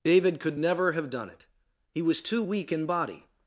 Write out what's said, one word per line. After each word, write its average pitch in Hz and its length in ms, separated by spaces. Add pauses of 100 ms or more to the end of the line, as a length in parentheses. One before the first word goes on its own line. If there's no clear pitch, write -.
David 175 360
could 151 200
never 170 360
have 156 160
done 117 200
it: - 160 (480)
he 160 80
was 165 200
too 226 200
weak 196 320
in 160 140
body. 156 400 (200)